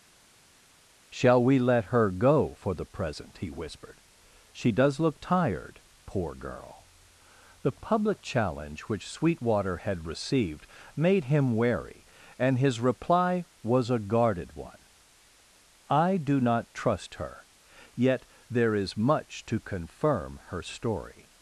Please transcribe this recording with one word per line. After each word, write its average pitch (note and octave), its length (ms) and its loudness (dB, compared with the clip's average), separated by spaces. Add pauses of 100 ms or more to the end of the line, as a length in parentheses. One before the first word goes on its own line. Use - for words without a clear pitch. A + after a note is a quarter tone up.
(1080)
"Shall B2 320 6
we C3 160 6
let B2 280 2
her A2+ 260 2
go A2 440 2
for F#2+ 180 -4
the D#2 120 -6
present?" - 520 -10
he F2+ 120 -8
whispered. - 520 -14 (500)
"She A#2+ 220 0
does C3+ 260 2
look D#3+ 220 0
tired, C3 580 -2 (260)
poor D#2+ 300 -6
girl." - 520 -14 (760)
The C#3+ 100 0
public G#3+ 500 -2
challenge D2+ 600 -4
which - 260 -6
Sweetwater A2 720 0
had F2 280 -6
received E2 640 -4 (300)
made F3 280 2
him C3+ 300 2
wary, A2 500 -2 (320)
and B2+ 220 2
his B2+ 220 2
reply F3 640 2 (180)
was A#2+ 260 2
a B2 100 2
guarded G#2 520 0
one: - 280 -14 (1080)
"I E3+ 300 2
do C#3 240 2
not A#2 320 2
trust - 400 -2
her, - 340 -12 (480)
yet B2+ 300 2 (240)
there A2+ 260 2
is G2 220 -2
much C3 480 0
to A2 160 -2
confirm E2+ 880 -4
her E2+ 140 -8
story. D#2 680 -8 (120)